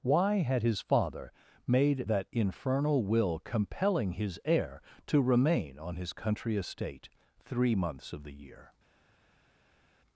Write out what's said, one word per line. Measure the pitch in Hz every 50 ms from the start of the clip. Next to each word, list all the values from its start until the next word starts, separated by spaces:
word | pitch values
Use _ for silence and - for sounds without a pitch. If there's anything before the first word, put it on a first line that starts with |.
| -
Why | 127 139 170 190 202 208
had | 202 156 120 131 123 104
his | 117 107 -
father | - _ 139 123 95 78 67 73 65 64 _ _ _ _ _ _ _
made | - 123 127 143 147 143 131 - 98
that | 110 98 - _
infernal | - 117 110 95 - - - 135 131 139 147 151 151 135
will | 104 98 110 113 107 90 82 80
compelling | _ - - 110 104 - - - 190 202 190 151 110 92
his | 85 90 107 101 85 - _
heir | 151 170 139 87 69 69 - _ - - - _
to | - - 143
remain | 127 127 123 120 131 151 170 127 82 71 65 71
on | 78 87 87
his | 85 92 -
country | - - - 110 107 - - 117 107 101
estate | 92 - - - 107 80 71 - - - _ _ _ _ _ _
three | _ - 127 120 127 123 113
months | 98 90 82 71 65 - -
of | - 73 73
the | 73 71
year? | 71 71 65 - - - - _ _ _ _ _ _ _ _ _ _ _ _ _ _ _ _ _ _ _ _ _ _ _ _ _ _ _ _ _